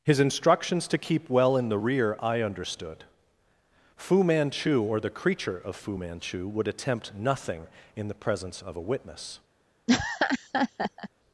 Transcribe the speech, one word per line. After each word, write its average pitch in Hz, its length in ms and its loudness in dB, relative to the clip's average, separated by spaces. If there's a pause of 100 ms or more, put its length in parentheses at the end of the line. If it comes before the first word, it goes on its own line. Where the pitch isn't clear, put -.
His 143 160 4
instructions 165 680 4
to 170 100 0
keep 156 320 -2
well 127 260 6
in 123 140 0
the 107 80 2
rear 110 460 2
I 117 200 0
understood. 90 640 -6 (920)
Fu 190 280 4
Manchu, 151 560 2
or 107 200 2
the 107 100 -2
creature - 480 -2
of 92 180 -8
Fu 101 220 -6
Manchu, 90 540 -6
would 107 180 -2
attempt 107 480 -4
nothing 101 540 -4 (260)
in 104 140 -6
the 104 60 -6
presence 92 460 -4
of 92 140 -12
a 85 60 -8
witness. 95 580 -6 (1900)